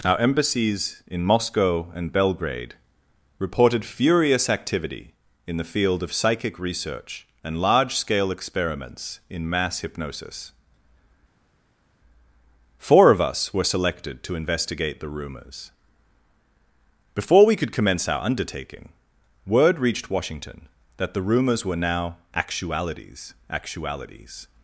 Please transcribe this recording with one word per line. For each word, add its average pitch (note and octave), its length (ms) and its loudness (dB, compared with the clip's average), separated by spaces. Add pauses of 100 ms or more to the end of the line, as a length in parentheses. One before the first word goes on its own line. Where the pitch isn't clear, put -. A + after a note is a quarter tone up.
Our F#2 160 2
embassies A#2+ 880 0
in F2 180 -2
Moscow F#2+ 640 2
and E2+ 200 -6
Belgrade D#2 640 0 (640)
reported A#2 460 2
furious D3 640 2
activity D#2+ 680 -4 (320)
in E2+ 120 -6
the E2 60 -4
field F#2 380 0
of E2+ 120 -8
psychic A#2 440 -2
research - 680 -8 (180)
and D#2+ 160 -6
large A#2+ 360 2
scale G2 340 0
experiments D#2+ 1000 -6
in E2 220 -6
mass F2+ 300 -2
hypnosis. - 720 -10 (2250)
Four E3+ 340 8
of F#2 100 4
us C2+ 320 -2
were F#2+ 100 0
selected E2+ 600 -2
to F2+ 100 -6
investigate D#2+ 640 -4
the D2+ 100 -10
rumors. C#2 640 -12 (1400)
Before F#3+ 300 8
we A3 100 4
could D3 160 -2
commence F#2+ 380 0
our D2 160 -2
undertaking, F#2+ 640 -6 (560)
word D3 340 4
reached B2 320 -2
Washington F2+ 560 -6 (300)
that F#2 160 -4
the G2 100 -2
rumors A#2 420 2
were F2+ 120 -2
now F2 400 -2 (180)
actualities D#2+ 1000 -6 (160)
actualities. C#2+ 1000 -10 (140)